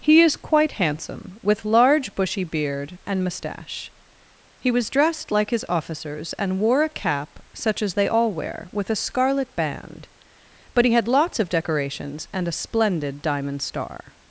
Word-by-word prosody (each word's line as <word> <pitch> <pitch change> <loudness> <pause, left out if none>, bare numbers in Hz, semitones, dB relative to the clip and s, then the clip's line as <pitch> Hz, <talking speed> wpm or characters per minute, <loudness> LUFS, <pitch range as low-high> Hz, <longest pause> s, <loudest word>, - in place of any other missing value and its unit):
He 310 +2 +9
is 330 -3 +7
quite 305 -1 +2
handsome, 170 +2 -3
with 210 0 +2
large 245 +3 +5
bushy 190 0 -1
beard 150 -1 -4
and 195 -2 -1
moustache. 180 0 -6 0.7
He 250 - +1
was 240 -2 +1
dressed 310 +3 +2
like 210 +1 +1
his 235 -2 0
officers, 155 -2 -4
and 190 -2 -1
wore 240 +7 +4
a 315 - 0
cap 145 - -3
such 220 -1 -1
as 200 -4 -1
they 200 +1 +2
all 230 -1 +2
wear, 160 +2 -7
with 205 -1 -4
a 220 - +1
scarlet 260 +3 0
band; - - -5 0.7
but 240 -1 +5
he 240 - +5
had 235 -1 +3
lots 280 +4 +3
of 205 -6 +1
decorations 150 -3 -2
and 185 -2 -2
a - - -1
splendid 165 -8 -1
diamond 140 -2 -2
star. - - -6
200 Hz, 170 wpm, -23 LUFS, 160-245 Hz, 0.7 s, He